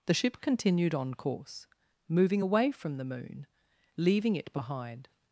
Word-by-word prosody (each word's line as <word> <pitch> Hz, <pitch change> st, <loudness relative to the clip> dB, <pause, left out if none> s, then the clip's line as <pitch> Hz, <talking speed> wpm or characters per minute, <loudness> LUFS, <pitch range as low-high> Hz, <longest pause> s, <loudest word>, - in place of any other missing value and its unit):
The 175 Hz, -, +4 dB
ship 245 Hz, +9 st, +1 dB
continued 185 Hz, -, +2 dB
on 130 Hz, -3 st, -3 dB
course, -, -, -7 dB, 0.4 s
moving 190 Hz, +4 st, +4 dB
away 215 Hz, +8 st, +3 dB
from 160 Hz, -, -7 dB
the 130 Hz, -, -6 dB
moon, 130 Hz, +2 st, -10 dB, 0.5 s
leaving 205 Hz, +6 st, +3 dB
it -, -, -8 dB
behind. 130 Hz, -2 st, -8 dB
175 Hz, 145 wpm, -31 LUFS, 135-205 Hz, 0.5 s, The